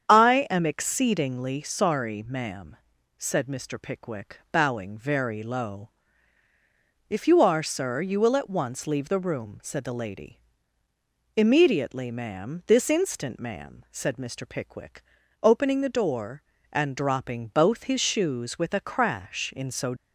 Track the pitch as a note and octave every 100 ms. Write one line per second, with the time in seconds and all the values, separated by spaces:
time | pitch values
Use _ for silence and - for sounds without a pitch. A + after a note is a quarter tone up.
0 | - G#3+ A#3 C4 - F3+ E3 - - -
1 | B3+ F#3 C3+ B2+ B2+ C3+ - - G3 C#3+
2 | A2+ G#2 A2+ C3 A#2 F#2+ D#2+ - _ _
3 | _ _ - D#3+ C3 C3 - A#2 - B2
4 | - G#2 - - _ D#3+ D3 A#2 F#2+ G#2+
5 | B2+ C#3+ B2 G#2+ A2 B2+ A2 G2+ G2+ _
6 | _ _ _ _ _ _ _ _ _ _
7 | _ G#3 - F4 G#3+ D#3+ D#3 - C3 B2
8 | F#3+ G3 A3+ C4+ - F#3 B2+ - - D3
9 | C#3 G3 F#3 C#3+ A2+ A2 - D#3 C3 A#2+
10 | A2 F#2 - - _ _ _ _ _ _
11 | _ _ _ - A3 C#4 F4 F3 B2 B2+
12 | B2 A#2 A#2 F#2 G#2+ E3+ - A#3 - D#4
13 | F#4+ - C3+ - A#2+ F2+ C#2+ A#1+ _ -
14 | D#3 B2+ B2 - - - - - E2 -
15 | _ _ _ _ - A#3 C#4 C4+ C4+ B3
16 | F#3 B2 G#2 C#3 _ _ _ - D3 B2+
17 | C#3 C3 - A#2+ A2+ D#3 E3+ A3+ - C4
18 | - A#3 E3+ B2 A#2+ - E3+ G3+ - -
19 | A3+ A2+ F#2 - - - C3+ - B2+ B2+
20 | _